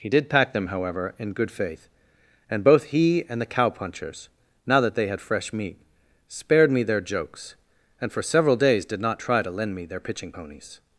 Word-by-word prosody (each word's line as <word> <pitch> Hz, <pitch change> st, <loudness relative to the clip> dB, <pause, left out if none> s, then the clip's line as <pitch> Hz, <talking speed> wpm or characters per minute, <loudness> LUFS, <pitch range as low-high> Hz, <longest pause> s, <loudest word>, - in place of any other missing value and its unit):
He -, -, -8 dB
did 145 Hz, +1 st, +2 dB
pack 135 Hz, -2 st, +5 dB
them, 105 Hz, -6 st, -3 dB
however, 90 Hz, 0 st, -5 dB
in 105 Hz, -3 st, -7 dB
good -, -, -3 dB
faith; -, -, -7 dB, 0.6 s
and 105 Hz, -2 st, -3 dB
both 150 Hz, +4 st, +7 dB
he 165 Hz, +3 st, +2 dB
and 120 Hz, -1 st, -6 dB
the 115 Hz, -, -3 dB
cow 120 Hz, +1 st, +2 dB
punchers, -, -, -11 dB, 0.4 s
now 135 Hz, +2 st, +5 dB
that 115 Hz, -3 st, -1 dB
they 110 Hz, -, 0 dB
had 100 Hz, -1 st, -6 dB
fresh -, -, -4 dB
meat, 105 Hz, -6 st, -7 dB, 0.5 s
spared 155 Hz, -1 st, +4 dB
me 125 Hz, -2 st, +2 dB
their 110 Hz, -2 st, 0 dB
jokes, 95 Hz, +2 st, -8 dB, 0.4 s
and -, -, -4 dB
for -, -, -5 dB
several 155 Hz, -5 st, +4 dB
days 135 Hz, +2 st, +3 dB
did 105 Hz, -3 st, -7 dB
not 115 Hz, 0 st, -2 dB
try 120 Hz, -3 st, +1 dB
to 90 Hz, -, -8 dB
lend 105 Hz, +2 st, -5 dB
me 90 Hz, -2 st, -10 dB
their -, -, -10 dB
pitching -, -, -9 dB
ponies. 75 Hz, 0 st, -17 dB
115 Hz, 205 wpm, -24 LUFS, 100-140 Hz, 0.6 s, both